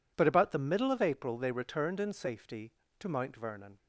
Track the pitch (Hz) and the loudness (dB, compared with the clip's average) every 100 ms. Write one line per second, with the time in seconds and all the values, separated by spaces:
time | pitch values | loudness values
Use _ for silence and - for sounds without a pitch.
0 | _ - 151 175 208 156 139 196 269 254 | _ 2 6 6 4 0 0 2 2 2
1 | 190 139 131 117 127 123 123 156 156 190 | 2 0 -4 -2 -2 -2 -4 -2 -2 -2
2 | 208 190 - 113 - 110 110 _ _ _ | -4 -4 -6 -6 -10 -10 -10 _ _ _
3 | 202 139 131 135 113 104 101 98 | -4 -2 -4 -6 -8 -8 -14 -20